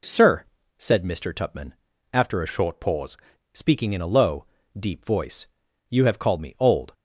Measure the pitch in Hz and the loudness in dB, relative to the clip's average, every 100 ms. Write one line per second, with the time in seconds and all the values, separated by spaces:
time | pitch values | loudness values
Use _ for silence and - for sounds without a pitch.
0 | - - 196 82 - _ _ _ - 107 | 0 4 4 4 -8 _ _ _ 0 0
1 | 90 85 92 - 87 - 69 _ _ _ | 0 -6 -6 -6 -8 -8 -14 _ _ _
2 | _ 127 123 95 117 - 85 - - 78 | _ -2 0 -2 -4 -2 -4 -2 -4 -4
3 | 67 - _ _ _ - - 143 107 95 | -6 -16 _ _ _ -4 0 0 0 -4
4 | 85 123 101 71 - _ _ 101 101 78 | 0 2 2 -2 -12 _ _ -6 -6 -6
5 | - 101 64 - - _ _ _ _ 123 | -2 -2 -2 -6 -6 _ _ _ _ 2
6 | 127 104 117 87 71 - 127 82 60 _ | 2 2 -2 -2 -6 0 2 2 -2 _